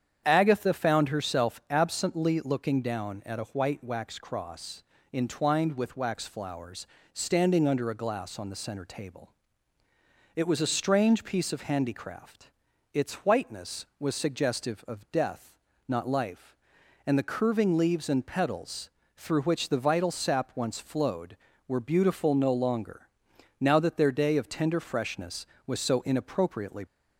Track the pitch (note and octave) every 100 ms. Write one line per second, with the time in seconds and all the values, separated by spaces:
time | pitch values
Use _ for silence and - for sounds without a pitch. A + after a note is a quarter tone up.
0 | _ _ D3+ D#3+ G3+ G3+ G3 F3 E3 D#3
1 | C#3+ D3 - C#3 A#2+ - _ D3 E3+ -
2 | F#3 E3 D#3+ D#3+ C3 C#3 - C#3 A#2+ A#2
3 | G#2 G2+ G#2+ A2+ G#2+ C3+ C3+ D3 A#2+ A#2
4 | G#2+ - - A#2 E2+ E2+ - - _ _
5 | _ C3+ B2 - D3 D#3 D#3+ C3 A#2+ C3
6 | B2 A2 - A2+ F#2+ E2+ E2+ F#2 - _
7 | _ - - F3+ F3+ F3+ D3 C3+ A#2 A2
8 | A2+ G2+ F#2+ - G2+ G2 - G2+ F2 -
9 | F#2+ E2+ - _ _ _ _ _ _ _
10 | _ _ _ - E3 D3+ D3+ - - G3
11 | A3 A3+ - F#3 - D3 - C#3+ B2 -
12 | - F2 - _ - _ _ _ _ D3
13 | C#3 - G3 A#3+ - G#2 F2 - - _
14 | C#3+ - D3+ B2+ C#3 A#2 B2+ G#2+ - G#2+
15 | - E3 B2 D#2 - _ _ _ - B2
16 | A#2+ C3+ G#2+ F2 - _ _ _ _ _
17 | - C#3 - - A3 A3 G3+ E3 E3 E3+
18 | D3+ C3+ - F#3+ D#3+ F2+ - - - _
19 | _ _ - D#3 C#3+ E3 - C#3 C#3+ E3
20 | F3+ - - C3+ - - A2+ - - D#3
21 | C#3+ F2 F2 G2+ _ _ - B2+ A#2 E3+
22 | F#3+ - D#3 C#3 C3+ B2 B2 A#2 G2+ -
23 | _ _ _ - _ _ C3+ D3+ E3 -
24 | C#3+ C3 D3 D3+ A2+ - D#3+ E3 - B2
25 | G#2+ - F2 - - _ - B2 - B2+
26 | - C3 - - F3+ - G2+ G#2 G2 _
27 | _